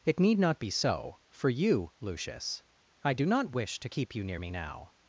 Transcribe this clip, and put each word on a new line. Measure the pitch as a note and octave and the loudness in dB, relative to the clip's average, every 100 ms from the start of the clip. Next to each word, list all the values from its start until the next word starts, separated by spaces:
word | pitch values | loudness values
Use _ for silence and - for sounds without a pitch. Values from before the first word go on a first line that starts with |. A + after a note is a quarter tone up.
"It | - D#3 | 0 4
need | F#3+ G#3+ | 4 6
not | F3 D3+ | 4 2
be | G#2+ | -2
so, | - C3+ E2+ - - _ | 0 0 0 -4 -14 _
for | - C#3 | 0 0
you, | A#2+ G#3+ C3+ E2+ _ | 2 4 2 0 _
Lucius. | G2+ E2+ - A#2+ - - _ _ _ _ | -8 -6 -8 -8 -10 -10 _ _ _ _
I | C#3+ | -2
do | C3 | 0
not | D3+ B3 G#3+ | 2 2 0
wish | B2+ G#2 - | -4 -4 -6
to | A#2 | -6
keep | - C3 | -4 -4
you | A2+ | -4
near | F#2+ F2 | -4 -4
me | F2 | -6
now." | F2 D#2 B1+ - _ | -6 -8 -10 -16 _